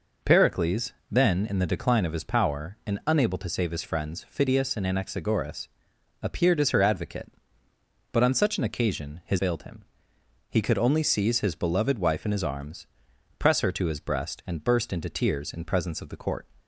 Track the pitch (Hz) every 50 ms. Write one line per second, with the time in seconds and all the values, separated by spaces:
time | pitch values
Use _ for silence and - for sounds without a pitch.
0 | _ _ _ _ _ - 160 185 190 127 - - 85 82 92 117 - - _ _
1 | _ _ 101 120 135 110 87 92 104 - 101 92 92 82 92 85 - 123 120 113
2 | 95 82 78 80 - - - 120 104 78 71 71 76 87 104 _ _ 104 98 -
3 | - 151 160 156 127 98 92 90 - 90 - - 90 80 85 82 - - 87 78
4 | 76 78 85 - - _ - - 143 131 127 135 135 - - 107 95 92 92 95
5 | 95 - - 95 80 104 110 92 69 73 - - - _ _ _ _ _ _ _
6 | _ _ _ _ - 101 - - 170 180 175 147 147 - - 107 98 104 107 80
7 | 82 - - - - - _ _ _ _ _ _ _ _ _ _ _ _ _ _
8 | _ _ - 117 120 123 135 - 208 208 - - 117 104 - - 120 110 85 -
9 | 73 71 76 85 _ - 101 90 98 - 101 - - - - - - _ _ _
10 | _ _ _ _ _ _ _ _ _ _ - 113 104 - 117 95 110 127 147 156
11 | 156 - - 110 98 113 117 - - 98 82 _ 92 85 85 95 110 131 135 104
12 | 90 82 80 78 - 104 104 98 92 76 69 69 71 73 80 - - _ _ _
13 | _ _ _ _ _ _ _ _ - 156 156 - - 98 87 - 95 82 78 73
14 | _ - 73 67 69 - - - _ - 87 78 - 120 123 120 - - 95 87
15 | 78 87 - - 127 107 78 71 73 - - 80 78 - - 92 85 87 78 -
16 | - - - - - 98 76 50 - _ - - _